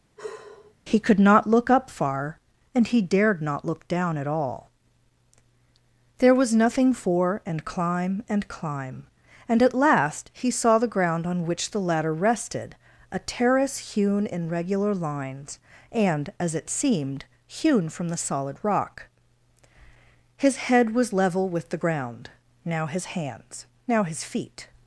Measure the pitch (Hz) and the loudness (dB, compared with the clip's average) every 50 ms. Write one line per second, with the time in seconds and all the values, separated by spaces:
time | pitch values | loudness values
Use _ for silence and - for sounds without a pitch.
0 | _ _ _ - - - - - - - - - - - _ _ _ - - 214 | _ _ _ -14 -14 -14 -14 -14 -20 -20 -20 -20 -20 -20 _ _ _ 0 0 2
1 | - - 214 180 196 202 208 214 - 214 226 240 240 - 247 262 262 - - - | 4 4 6 6 8 8 8 6 6 4 2 2 4 4 2 2 2 -4 -6 -4
2 | 156 139 135 135 143 147 160 _ _ _ _ _ _ _ _ 254 226 - 240 240 | -2 -2 -2 -4 -6 -8 -10 _ _ _ _ _ _ _ _ 0 2 4 2 0
3 | 190 165 196 190 214 220 202 156 156 151 143 - - 165 160 - _ _ 175 175 | 2 2 2 4 4 4 2 0 -2 -4 -4 -4 -4 -6 -6 -6 _ _ -2 -2
4 | 180 175 160 147 135 147 151 160 147 127 107 - - _ _ _ _ _ _ _ | 0 -2 -2 -2 -4 -4 -2 -2 -2 -4 -6 -10 -14 _ _ _ _ _ _ _
5 | _ _ _ _ _ _ _ _ _ _ _ _ _ _ _ _ _ _ _ _ | _ _ _ _ _ _ _ _ _ _ _ _ _ _ _ _ _ _ _ _
6 | _ _ _ _ 254 247 262 254 269 220 220 220 226 240 - 269 254 262 240 - | _ _ _ _ 6 6 6 6 4 2 4 4 4 4 2 2 2 2 2 0
7 | - 196 175 175 180 180 196 - _ 202 165 156 - - - 190 175 170 175 175 | -2 0 2 2 2 0 -2 -4 _ -8 -8 -6 -8 -8 -6 -4 -2 -2 -2 -2
8 | 180 185 196 196 - - 214 208 202 _ - - - 156 147 139 135 131 131 131 | -2 -4 -4 -6 -4 -4 -4 -4 -4 _ -12 -10 -8 -8 -6 -8 -10 -10 -12 -16
9 | 139 _ _ _ _ _ - - - - 233 233 240 254 240 254 277 311 277 170 | -18 _ _ _ _ _ -20 -20 -4 0 2 4 4 4 4 4 4 4 4 4
10 | 139 151 - - - - _ - - 247 240 - - 233 220 226 240 226 - 196 | 2 0 -2 -8 -16 -18 _ -4 -4 -4 -2 2 4 4 4 4 2 0 0 0
11 | 180 170 165 165 165 175 180 180 165 165 175 - - - - 214 190 175 165 160 | 0 0 0 -2 -2 -4 -4 -4 -2 -4 -4 -4 -6 -6 -4 -4 -2 0 0 0
12 | 156 160 156 160 185 220 240 - - - - 127 - - - _ _ - _ _ | 0 -2 -2 0 2 0 0 0 -4 -8 -8 -10 -10 -10 -16 _ _ -20 _ _
13 | - _ - 180 - - - - 240 240 262 262 269 269 - - - - - 214 | -18 _ -10 -10 -8 -10 -4 0 2 2 4 2 0 -2 -4 -10 -12 -6 -2 0
14 | 202 202 202 202 208 - - 175 170 160 170 170 175 180 196 196 202 208 208 185 | 0 2 0 0 -2 -4 -4 -6 -6 -4 -4 -4 -2 -2 -2 0 0 0 -2 -2
15 | 165 151 147 143 135 135 131 139 143 - - _ _ _ - - - _ - 233 | -4 -4 -6 -6 -8 -8 -10 -12 -14 -16 -18 _ _ _ -20 -20 -20 _ -2 0
16 | 208 190 156 147 147 - - _ 175 170 156 156 - - - - - 277 233 160 | 2 2 2 0 -4 -6 -6 _ -4 -4 -4 -6 -6 -6 -6 -2 0 0 0 0
17 | 139 135 139 135 - _ _ _ _ _ - - - 320 285 214 165 160 - - | -2 -4 -8 -10 -12 _ _ _ _ _ -12 0 2 2 4 4 0 -2 -6 -6
18 | 175 170 170 170 - - 156 139 139 139 135 - - 208 196 156 113 - _ - | -6 -6 -4 -6 -4 -4 -4 -4 -4 -6 -8 -4 -2 0 0 0 0 -4 _ -20
19 | - _ _ _ _ _ _ _ _ _ _ _ _ _ _ - - - - _ | -20 _ _ _ _ _ _ _ _ _ _ _ _ _ _ -20 -20 -20 -20 _
20 | _ _ _ _ _ _ _ _ - 277 240 - - - 247 247 240 220 220 247 | _ _ _ _ _ _ _ _ 2 2 2 2 0 4 4 4 4 4 2 0
21 | 247 - 202 190 190 185 165 190 190 190 175 170 - - - 160 - 170 160 147 | 0 2 2 2 2 2 2 0 -2 0 -2 -4 -4 -4 -6 -2 0 0 0 0
22 | 131 120 117 110 123 - - _ _ _ _ _ _ 165 165 160 160 151 151 185 | -4 -6 -10 -14 -18 -20 -20 _ _ _ _ _ _ -4 -4 -4 -4 -4 -4 -6
23 | - - - 180 156 135 110 - - _ - - - _ _ _ _ - 240 220 | -6 -6 -8 -6 -6 -6 -8 -12 -18 _ -20 -20 -20 _ _ _ _ -2 0 0
24 | 202 160 160 - - - - 233 135 - _ - - _ _ - _ | 0 -2 -4 -10 -12 -6 -6 -6 -6 -6 _ -20 -20 _ _ -20 _